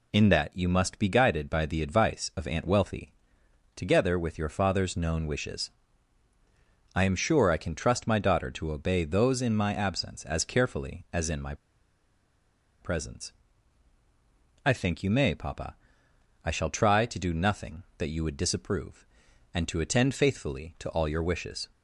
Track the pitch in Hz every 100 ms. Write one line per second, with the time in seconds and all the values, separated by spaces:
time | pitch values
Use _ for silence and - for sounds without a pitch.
0 | _ 107 107 82 73 - 90 90 92 -
1 | 101 110 127 80 73 80 78 78 73 110
2 | 104 - - - 71 80 - 101 92 -
3 | - _ _ _ _ _ _ - 90 165
4 | 92 90 82 - 78 - 95 90 92 -
5 | 82 82 78 71 - 98 - _ _ _
6 | _ _ _ _ _ _ _ _ _ 92
7 | 95 92 - 160 98 78 - 78 123 123
8 | - 110 98 85 65 - 80 73 90 92
9 | 78 92 123 127 123 107 104 98 98 90
10 | - - - 82 - 123 127 78 69 82
11 | - 87 80 76 69 73 _ _ _ _
12 | _ _ _ _ _ _ _ _ - 85
13 | 62 - - _ _ _ _ _ _ _
14 | _ _ _ _ _ _ 143 123 90 80
15 | 95 120 123 71 73 - - - _ _
16 | _ _ _ _ 85 - 78 - 107 104
17 | 120 92 - 82 98 - - 78 - _
18 | 80 80 80 71 90 90 - 92 - -
19 | _ _ _ _ _ 90 82 82 76 123
20 | 135 - 143 - 78 65 80 - - 82
21 | 78 78 82 87 - - - _